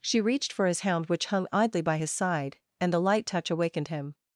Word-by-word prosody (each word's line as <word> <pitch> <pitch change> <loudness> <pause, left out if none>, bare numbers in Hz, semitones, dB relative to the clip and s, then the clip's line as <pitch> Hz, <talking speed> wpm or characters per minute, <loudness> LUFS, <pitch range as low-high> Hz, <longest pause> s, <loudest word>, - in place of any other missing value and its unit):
She 235 - +2
reached 240 +7 +1
for 195 - 0
his 175 -1 +1
hound 175 -4 0
which 170 -1 0
hung 195 -2 0
idly 205 -3 +2
by 160 -1 +1
his 155 -1 -2
side, 160 -7 -1 0.2
and 180 0 +1
the 170 - +4
light 205 +5 +3
touch 175 -3 -2
awakened 165 -2 -1
him. 145 -2 -7
175 Hz, 235 wpm, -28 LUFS, 160-195 Hz, 0.2 s, the